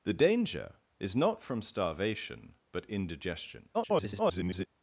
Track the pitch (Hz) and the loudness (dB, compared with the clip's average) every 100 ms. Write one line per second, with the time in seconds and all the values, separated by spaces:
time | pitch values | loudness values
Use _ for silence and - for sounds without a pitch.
0 | - 92 165 240 214 76 50 - _ _ | -2 4 6 6 0 -4 -8 -16 _ _
1 | 98 113 180 - - 120 104 - 90 78 | -2 4 2 2 -4 -4 -4 0 0 0
2 | 104 104 - 57 - - _ 90 - 101 | -2 -2 -6 -12 -14 -20 _ -8 -4 -2
3 | 92 80 90 85 - - - 220 220 185 | -2 -2 -4 -4 -8 -14 -4 -4 2 2
4 | 101 143 214 190 180 92 - _ | 2 0 0 2 -2 -4 -6 _